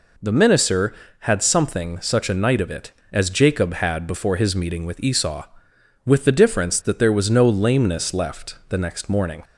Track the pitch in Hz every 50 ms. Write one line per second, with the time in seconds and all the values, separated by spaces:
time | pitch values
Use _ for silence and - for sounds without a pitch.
0 | _ _ _ _ - 107 104 139 208 240 202 131 - - 95 92 95 110 - -
1 | - - _ _ - - 107 104 - - - 175 151 - - 92 85 85 85 87
2 | - - - 113 - - 98 92 101 123 131 120 90 - - - - - _ _
3 | _ _ - 101 95 92 95 - 135 151 147 - 98 87 85 - 90 87 82 80
4 | 85 82 87 - - 104 92 90 110 101 90 98 87 85 87 85 82 85 87 -
5 | - 131 127 - - 82 76 73 - _ - - _ _ _ _ _ _ _ _
6 | _ 123 139 139 - 143 131 143 214 233 - 98 87 85 - - - - 101 -
7 | 117 110 107 104 95 101 113 123 123 120 107 95 101 117 127 139 123 95 85 80
8 | - - - 92 87 73 - - - - - - _ _ - 92 90 82 - -
9 | - - 101 101 95 82 78 80 - _ _